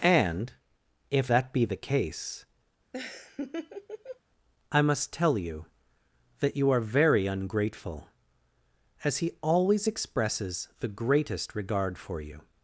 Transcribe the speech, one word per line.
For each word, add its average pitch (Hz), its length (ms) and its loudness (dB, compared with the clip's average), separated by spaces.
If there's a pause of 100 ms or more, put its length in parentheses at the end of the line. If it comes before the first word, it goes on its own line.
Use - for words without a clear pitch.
and, 113 520 2 (560)
if 135 200 0
that 127 260 2
be 120 120 4
the 101 120 -2
case, - 680 -4 (2250)
I 147 120 4
must 147 300 0
tell 156 260 2
you, 80 280 -6 (760)
that - 160 0
you 139 140 4
are 127 100 4
very 117 460 4
ungrateful, 98 800 -4 (960)
as 151 160 -2
he 165 220 -2
always 185 480 2
expresses 107 800 -4 (140)
the 113 80 -2
greatest 117 680 0
regard 98 420 -2
for 85 240 -8
you.' 76 200 -12 (240)